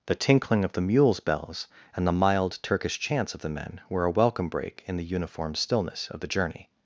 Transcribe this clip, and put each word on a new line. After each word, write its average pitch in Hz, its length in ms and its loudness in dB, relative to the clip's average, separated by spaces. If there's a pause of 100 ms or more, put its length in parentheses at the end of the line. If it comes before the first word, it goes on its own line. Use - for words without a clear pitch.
The 90 80 2
tinkling 113 500 4
of 90 60 -4
the 95 100 -2
mules' 107 380 4
bells 76 480 -4 (280)
and 90 120 2
the 90 40 4
mild 95 520 2
Turkish - 360 -2
chants - 360 -4
of - 60 -14
the 80 80 -6
men 76 380 -8
were 90 180 -2
a 87 60 2
welcome 101 380 2
break - 380 -6
in 92 100 -4
the 87 60 -4
uniform 85 500 -4
stillness - 560 -2
of - 120 -10
the 90 60 -6
journey. 87 440 -2 (140)